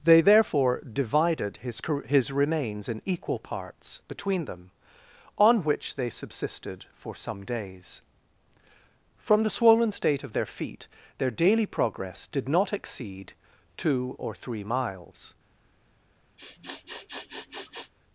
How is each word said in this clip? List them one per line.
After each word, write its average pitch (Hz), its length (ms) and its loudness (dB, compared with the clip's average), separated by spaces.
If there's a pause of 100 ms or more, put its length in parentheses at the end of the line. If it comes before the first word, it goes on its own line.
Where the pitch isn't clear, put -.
They 165 180 8
therefore 151 600 4 (100)
divided 135 680 0
his 123 180 -6 (280)
his 131 240 4
remains 139 580 0
in 113 160 -4
equal 165 320 -2
parts - 720 -8
between 185 380 -2
them, 90 260 -10 (680)
on 214 260 6
which - 320 -2
they 123 140 -2
subsisted - 760 -6 (120)
for - 180 -10
some 101 280 -6
days. 101 580 -6 (1200)
From 214 220 4
the - 80 0
swollen 226 400 6
state - 320 0
of 113 100 -12
their 113 140 0
feet - 400 -10 (320)
their 131 120 0
daily 196 360 4
progress 104 600 -2
did 127 220 -4
not 180 240 2
exceed 98 600 -6 (440)
two 127 400 0
or 110 160 -4
three 110 300 -6
miles. 104 680 -4 (2750)